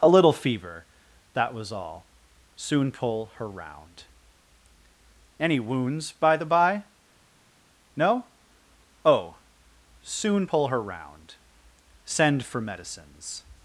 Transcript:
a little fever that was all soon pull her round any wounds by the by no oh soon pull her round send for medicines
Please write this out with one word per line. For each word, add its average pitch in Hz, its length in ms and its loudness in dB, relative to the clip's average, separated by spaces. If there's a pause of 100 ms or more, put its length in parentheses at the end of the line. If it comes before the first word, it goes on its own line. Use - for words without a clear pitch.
a 160 60 8
little 175 240 8
fever 90 540 -6 (460)
that 120 200 -2
was 110 180 -12
all 87 360 -12 (480)
soon 139 360 -2
pull 110 440 -6
her 113 120 -8
round 82 580 -16 (1300)
any 156 200 0
wounds 131 520 -4
by 160 260 2
the 160 80 -6
by 175 380 2 (1120)
no 208 300 0 (800)
oh 113 300 4 (680)
soon 202 460 0
pull 151 220 0
her 123 140 -2
round 80 540 -14 (680)
send 147 400 0
for - 160 -8
medicines 87 840 -14 (220)